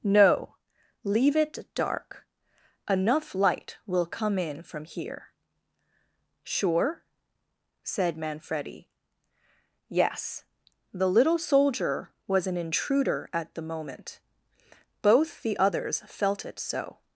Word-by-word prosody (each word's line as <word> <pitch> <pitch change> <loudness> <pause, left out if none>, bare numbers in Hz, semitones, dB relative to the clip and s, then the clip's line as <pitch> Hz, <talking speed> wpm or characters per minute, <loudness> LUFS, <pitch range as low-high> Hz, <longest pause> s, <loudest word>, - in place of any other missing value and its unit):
"No 205 -1 +6 0.5
leave 235 +8 +3
it 310 -1 +1
dark. - - -3 0.6
Enough 205 +9 +2
light 195 +1 +1
will 180 -4 0
come 210 +1 -1
in 160 -2 -4
from 155 -3 -9
here." 165 - -9 1.1
"Sure?" 190 - 0 0.8
said 175 -5 -1
Manfredi. 155 -1 -6 1.0
"Yes." - - -1 0.5
The 190 0 0
little 250 - +5
soldier 280 -5 +2
was 190 -1 +1
an 180 -1 -2
intruder 175 - 0
at 170 -1 -4
the 165 - -7
moment. 160 -4 -8 0.8
Both 260 +11 +4
the 220 -2 0
others 195 +1 +2
felt 200 0 -1
it - - -11
so. - - -4
195 Hz, 105 wpm, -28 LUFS, 170-245 Hz, 1.1 s, No